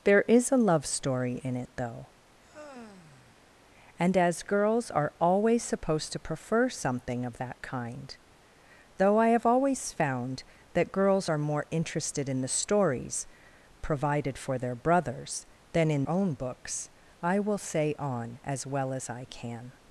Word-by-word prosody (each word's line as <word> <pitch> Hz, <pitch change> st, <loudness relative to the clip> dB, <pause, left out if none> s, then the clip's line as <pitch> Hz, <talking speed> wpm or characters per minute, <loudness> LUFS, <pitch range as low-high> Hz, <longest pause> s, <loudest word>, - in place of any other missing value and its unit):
There 200 Hz, 0 st, +7 dB
is 240 Hz, +2 st, +6 dB
a 270 Hz, -, +6 dB
love 170 Hz, -, +4 dB
story 125 Hz, -2 st, -1 dB
in 130 Hz, -1 st, -4 dB
it, 125 Hz, 0 st, -7 dB
though, 125 Hz, -1 st, -7 dB, 1.9 s
and 185 Hz, +3 st, +3 dB
as 175 Hz, -1 st, +3 dB
girls 215 Hz, +4 st, +1 dB
are 150 Hz, 0 st, 0 dB
always 205 Hz, +7 st, +4 dB
supposed 165 Hz, -11 st, -2 dB
to -, -, -5 dB
prefer 225 Hz, +10 st, 0 dB
something 125 Hz, -, -4 dB
of 120 Hz, -2 st, -9 dB
that 130 Hz, 0 st, -9 dB
kind 130 Hz, +2 st, -9 dB, 0.8 s
though 200 Hz, +3 st, +5 dB
I 230 Hz, 0 st, +6 dB
have 235 Hz, 0 st, +4 dB
always 260 Hz, +3 st, +3 dB
found 130 Hz, -4 st, -2 dB, 0.3 s
that 170 Hz, -1 st, +1 dB
girls 195 Hz, -2 st, +3 dB
are 160 Hz, -2 st, +1 dB
more 150 Hz, 0 st, -2 dB
interested 160 Hz, -3 st, -2 dB
in 130 Hz, -1 st, -2 dB
the 130 Hz, -, -4 dB
stories 185 Hz, -, +1 dB, 0.5 s
provided 145 Hz, -3 st, -1 dB
for 130 Hz, +5 st, -4 dB
their 125 Hz, 0 st, -4 dB
brothers 140 Hz, -, 0 dB, 0.3 s
than 165 Hz, -2 st, +3 dB
in 145 Hz, -3 st, +1 dB
own 175 Hz, 0 st, 0 dB
books 125 Hz, -1 st, -6 dB, 0.3 s
I 180 Hz, +4 st, +2 dB
will 205 Hz, 0 st, 0 dB
say 150 Hz, -5 st, -1 dB
on 120 Hz, -3 st, -6 dB
as 135 Hz, -2 st, -5 dB
well 135 Hz, -1 st, -3 dB
as 130 Hz, -2 st, -6 dB
I 120 Hz, +2 st, -9 dB
can." 120 Hz, 0 st, -12 dB
150 Hz, 150 wpm, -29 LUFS, 130-195 Hz, 1.9 s, There